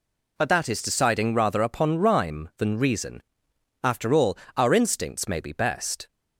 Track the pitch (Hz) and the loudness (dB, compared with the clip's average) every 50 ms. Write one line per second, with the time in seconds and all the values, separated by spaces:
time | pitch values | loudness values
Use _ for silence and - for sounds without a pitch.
0 | _ _ _ _ _ _ _ _ 156 135 180 175 156 - 110 - - 104 - - | _ _ _ _ _ _ _ _ 0 2 2 0 0 -2 -6 -4 -4 -4 0 2
1 | 139 120 110 104 107 117 113 117 110 104 - 107 110 117 - - 160 151 160 165 | 2 2 2 2 0 0 2 2 2 2 2 0 0 0 0 0 0 0 2 2
2 | 190 226 208 147 95 80 76 76 80 85 _ - 110 107 107 110 135 139 113 90 | 2 2 2 2 0 -2 -6 -8 -10 -12 _ -4 -2 -2 0 0 0 0 0 -2
3 | - 62 60 58 _ _ _ _ _ _ _ _ _ _ _ _ - 127 120 - | -6 -10 -12 -14 _ _ _ _ _ _ _ _ _ _ _ _ -2 -2 -2 0
4 | - 113 143 160 131 101 87 - - - _ - 127 120 160 226 240 - - - | 0 2 4 4 4 2 0 -4 -12 -8 _ 2 4 4 4 4 4 2 -2 -4
5 | - 71 - - - - 87 80 - 71 78 - 117 120 69 - - - - _ | -4 -6 -6 -6 -4 -4 -4 -4 -4 -8 -4 -2 -2 -2 -2 -4 -6 -8 -6 _
6 | - _ _ _ _ _ _ | -10 _ _ _ _ _ _